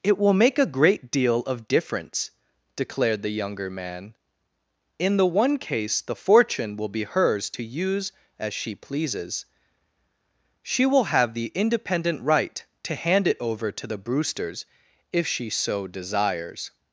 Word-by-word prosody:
"It 205 +1 +4
will 205 0 +5
make 240 +8 +5
a 275 - +3
great 140 - +4
deal 125 -4 +3
of 120 -4 -6
difference," - - -1 0.4
declared 110 -2 -1
the 105 - -3
younger 100 -2 -4
man. 95 +3 -9 0.8
"In 195 +3 +2
the 190 -1 +5
one 235 +11 +2
case 110 - -1
the - - -6
fortune 200 - +5
will 105 0 -4
be 110 +2 -3
hers 105 - +1
to 120 - -7
use 190 - -3 0.3
as 105 -1 -4
she 105 -3 -5
pleases. 140 - -4 1.2
She 255 - +2
will 270 -2 +5
have 120 -2 +4
the 115 0 -4
independent 185 -6 0
right 150 +2 +1 0.2
to - - -3
hand 185 +3 +2
it - - +3
over 110 -3 -3
to - - -8
the 110 - -5
Brewsters 125 +10 -3 0.5
if 170 -2 +1
she 120 -6 -2
so 100 -1 -1
desires. 95 -1 -3
125 Hz, 150 wpm, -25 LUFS, -, 1.2 s, will